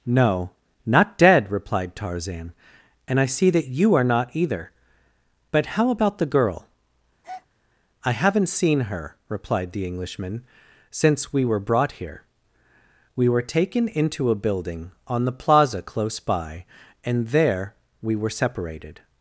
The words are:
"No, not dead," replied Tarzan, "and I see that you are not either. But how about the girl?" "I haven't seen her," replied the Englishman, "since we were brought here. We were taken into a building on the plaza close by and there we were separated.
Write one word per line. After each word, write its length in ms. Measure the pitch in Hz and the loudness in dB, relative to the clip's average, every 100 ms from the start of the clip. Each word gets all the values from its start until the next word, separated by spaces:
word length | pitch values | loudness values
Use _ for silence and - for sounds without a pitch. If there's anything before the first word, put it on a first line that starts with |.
"No, 460 | - 127 117 92 90 _ _ _ | 0 2 4 2 -4 _ _ _
not 320 | - 131 202 | 2 4 2
dead," 360 | - 175 170 98 | 6 6 6 2
replied 440 | 101 - 101 92 | -6 -2 -4 -4
Tarzan, 580 | - 90 87 87 85 85 - - - _ _ - | -8 -6 -6 -6 -10 -12 -16 -20 -20 _ _ -2
"and 120 | 131 | 0
I 80 | 131 | 0
see 240 | - 185 | 2 2
that 160 | 170 131 | 2 -2
you 260 | 131 214 | 0 4
are 100 | 156 | 4
not 320 | 123 120 123 | 4 0 -2
either. 360 | 160 165 95 82 _ _ _ _ _ _ _ _ | -4 -2 -4 -8 _ _ _ _ _ _ _ _
But 260 | 151 - 196 | -2 0 0
how 140 | 247 | 0
about 260 | 233 214 202 | 2 0 0
the 80 | |
girl?" 460 | 151 139 110 82 - _ _ _ _ _ - 740 _ _ _ _ _ _ | 0 2 0 -2 -16 _ _ _ _ _ -18 -18 _ _ _ _ _ _
"I 100 | 123 | -4
haven't 360 | 113 185 202 185 | 0 0 2 -2
seen 320 | - 170 147 | 0 0 0
her," 360 | 107 92 76 _ _ | -2 -6 -10 _ _
replied 440 | 104 - 107 90 | -10 -4 -4 -4
the 120 | 98 | -6
Englishman, 580 | 92 90 90 - 92 113 - _ _ _ _ | -6 -6 -8 -8 -8 -10 -12 _ _ _ _
"since 460 | - 156 147 - | 0 2 2 -2
we 100 | 139 | -2
were 140 | 127 104 | 0 -2
brought 420 | 101 117 139 - | 0 0 0 -4
here. 240 | 80 76 _ _ _ _ _ _ _ _ _ | -12 -14 _ _ _ _ _ _ _ _ _
We 140 | - 123 | 0 2
were 140 | 120 | 2
taken 460 | 123 165 190 240 233 | 0 0 0 0 -2
into 420 | 156 156 - 123 | 0 -2 0 0
a 100 | 104 | 0
building 520 | 110 98 85 82 85 _ - | 0 -2 -4 -10 -12 _ -6
on 200 | 120 123 | -2 -2
the 60 | |
plaza 500 | 123 - 151 143 104 | -2 4 4 4 -2
close 400 | - - 107 - | -8 -4 -4 -4
by 440 | - 92 78 82 - - - _ | -2 -2 -4 -14 -18 -20 -20 _
and 240 | 120 120 113 | -4 -2 0
there 480 | 147 151 92 98 _ _ _ | 2 2 0 -6 _ _ _
we 140 | 110 | -4
were 140 | 107 107 | -2 -4
separated. 720 | - 123 117 85 78 76 - _ _ | -2 -4 -4 -8 -10 -14 -20 _ _